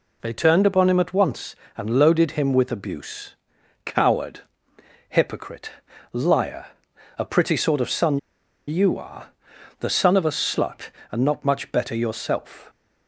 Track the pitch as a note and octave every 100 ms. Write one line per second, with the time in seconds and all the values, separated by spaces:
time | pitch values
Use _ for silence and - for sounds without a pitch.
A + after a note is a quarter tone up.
0 | _ _ A#2+ A#2 D#3+ E3+ G3+ F#3 F#3 F3+
1 | F3 F#3+ F3 - - - - - G#2+ B2
2 | D3+ E3 E3 - C#3 B2+ B2+ G#2+ G2 D2+
3 | - - - _ _ _ _ _ - -
4 | D3 F#2 C#2+ - _ _ _ _ _ _
5 | _ - D#3+ - - E2+ - - _ -
6 | - A#2+ D#3 D3 D#2 C2+ - _ _ _
7 | - - A2 - E3 D3+ - D3 B2 -
8 | E3 C#3 _ _ _ _ - E3 G3 A#2
9 | C2+ - - _ _ - - _ A2 -
10 | F3+ F#3+ D#3+ - - - E2 - - -
11 | - A2 C3+ D3 C#3 C3+ - B2+ - A#2
12 | A#2 G#2+ - C3 - - - _ _ _